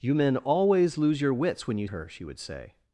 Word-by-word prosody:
"You 135 Hz, +4 st, 0 dB
men 140 Hz, -3 st, +2 dB
always 175 Hz, +5 st, +2 dB
lose 150 Hz, -1 st, 0 dB
your 140 Hz, -1 st, +1 dB
wits 160 Hz, +8 st, -3 dB
when 115 Hz, -4 st, -3 dB
you 105 Hz, 0 st, -5 dB
her," 100 Hz, -6 st, -10 dB
she -, -, -16 dB
would -, -, -15 dB
say. -, -, -13 dB
145 Hz, 245 wpm, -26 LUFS, 120-155 Hz, -, men